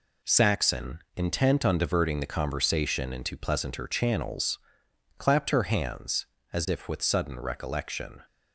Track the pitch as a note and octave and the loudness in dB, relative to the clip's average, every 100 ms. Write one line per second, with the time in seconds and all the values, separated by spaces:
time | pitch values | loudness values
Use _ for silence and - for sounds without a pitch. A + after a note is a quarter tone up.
0 | _ _ - - G#2+ G2+ - C2 B1 D2+ | _ _ 0 4 4 4 0 -2 -6 -8
1 | _ - F2 - C3 C#3 G#2+ F2 D#2 F2 | _ -2 -2 4 4 6 4 2 2 2
2 | D#2+ D2 C#2+ E2+ D2 C#2 - D#2+ D2 - | 2 0 -2 0 0 0 0 0 0 -2
3 | C2 B1+ A#1+ - - D2+ - - - - | -2 -4 -6 -6 -2 -2 -2 -6 -6 0
4 | A#2+ G2+ A1 A1 - - _ _ _ _ | 0 0 -2 -4 -4 -6 _ _ _ _
5 | _ _ - D3 - C3+ F#2+ G2 C2 G1+ | _ _ 2 2 4 0 2 0 0 -6
6 | A1+ - - _ _ F2+ D#2+ E2 - D#2 | -6 -6 -6 _ _ -4 -2 -4 -4 -4
7 | - F#2+ C#2+ B1 B1+ A#1+ C2 D2 - - | 0 0 0 -6 -6 -6 -4 -4 -4 -8
8 | G1+ - - _ _ | -8 -12 -20 _ _